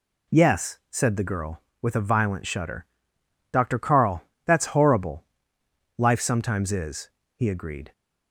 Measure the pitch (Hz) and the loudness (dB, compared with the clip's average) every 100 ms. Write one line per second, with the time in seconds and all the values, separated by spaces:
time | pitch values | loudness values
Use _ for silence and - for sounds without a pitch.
0 | _ _ _ 147 165 98 - - _ - | _ _ _ 4 4 2 -4 -12 _ -2
1 | 127 101 95 92 78 80 _ _ 120 113 | -2 -2 -4 -4 -6 -10 _ _ -4 -2
2 | 101 110 107 98 - 101 82 57 - _ | 0 2 2 -2 -6 -8 -6 -10 -14 _
3 | _ _ _ _ _ 131 123 123 - 143 | _ _ _ _ _ -2 0 -4 2 4
4 | 113 90 _ _ - 165 - 143 147 113 | 4 0 _ _ 0 0 2 4 4 4
5 | 90 71 _ _ _ _ _ _ _ - | 0 -10 _ _ _ _ _ _ _ 0
6 | 117 120 - 120 120 104 98 98 78 73 | 2 2 0 -2 -2 -2 -2 -4 -6 -10
7 | - _ _ _ 117 90 82 71 71 _ | -16 _ _ _ -2 -2 -8 -10 -14 _
8 | _ _ _ | _ _ _